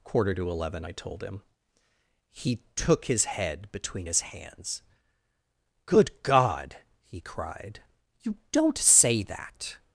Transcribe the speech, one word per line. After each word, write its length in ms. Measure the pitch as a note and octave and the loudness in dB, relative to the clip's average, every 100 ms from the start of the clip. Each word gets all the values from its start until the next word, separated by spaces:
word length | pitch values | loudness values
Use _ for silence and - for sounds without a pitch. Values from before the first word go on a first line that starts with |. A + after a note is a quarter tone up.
"Quarter 320 | - A#2+ G2+ | 0 0 2
to 140 | F#2 F2+ | 0 -2
eleven," 360 | E2 D#2+ D#2+ | -2 -4 -6
I 100 | E2+ | -10
told 320 | - F2+ F2 | -12 -12 -10
him. 200 | G2 G2+ _ _ _ _ _ _ _ _ _ | -12 -12 _ _ _ _ _ _ _ _ _
He 320 | - C3+ A#2 _ | -6 -4 -4 _
took 300 | - - D#3+ | -4 2 2
his 200 | - A#2 | 2 0
head 460 | - - F2 D2+ G#2 | 0 -2 -4 -6 -10
between 360 | G2 - G2+ E2 | -10 -8 -8 -4
his 140 | E2+ | -4
hands. 640 | - F#2 E2 - - - _ _ _ _ _ _ _ _ _ _ - | -4 -16 -18 -16 -12 -12 _ _ _ _ _ _ _ _ _ _ 4
"Good 360 | G3+ C#3 - | 6 6 0
God!" 540 | - C3+ B2+ C#2+ C#2+ - _ _ | 4 6 6 0 -8 -16 _ _
he 180 | _ F2+ | _ -14
cried, 600 | - - D#2+ - G2 G#2+ _ _ _ _ | -10 -8 -8 -10 -14 -16 _ _ _ _
"you 160 | A#3 - _ | -6 -6 _
don't 260 | D4 D#4 - | 2 2 2
say 440 | - - B2+ A#2 | 6 6 6 2
that!" 560 | - - D2+ _ - - _ | -2 -10 -14 _ -14 -14 _